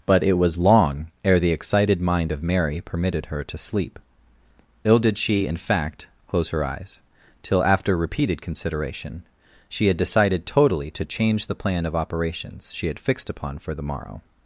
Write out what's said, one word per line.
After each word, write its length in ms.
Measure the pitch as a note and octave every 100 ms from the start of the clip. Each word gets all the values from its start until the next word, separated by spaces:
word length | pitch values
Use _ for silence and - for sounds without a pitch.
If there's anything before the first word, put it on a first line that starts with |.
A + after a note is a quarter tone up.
| -
But 160 | F#2+
it 100 | F#2+
was 240 | F2+ F2 E2
long 540 | F2+ A2+ D#2 C#2+ D#2+ _
ere 160 | G2 F#2
the 120 | E2+
excited 500 | E2 - G#2 G2+ F#2
mind 300 | F2 F2 E2
of 100 | C#2+
Mary 400 | E2 F#2 D#2 D#2+
permitted 460 | - E2+ F#2 F2 -
her 160 | D2
to 140 | C#2+ -
sleep; 420 | - G#2 D2+ - _ _ _ _ _ _ _ _
ill 140 | G#2+ A#2
did 200 | A2 G#2
she, 260 | - G2+
in 120 | D2+ E2
fact, 500 | - G2 D2+ - - _ _
close 220 | F2+ E2
her 140 | D#2+
eyes 360 | C#2 C#2 - - _ _ _ _
till, 200 | - F#2+
after 320 | F2 G2 -
repeated 460 | F2 E2 - C3+ E2
consideration, 840 | - D#2 E2 D2+ C#2 - - C#2 - _ _ _ _
she 180 | - G#2
had 100 | E2+
decided 480 | F2+ A2 G2+ F2+
totally 440 | - - C#3+ D#2+ C#2+
to 140 | -
change 420 | - - A2 G#2+ -
the 80 |
plan 300 | - G2+ F2+
of 100 | E2
operations 760 | E2 D#2+ E2 E2 - - - -
she 140 | - E2+
had 120 | D2
fixed 300 | - C3 -
upon 300 | - C#2+ C#2
for 160 | -
the 80 | D2+
morrow. 400 | C#2+ C#2 - G1+ _ _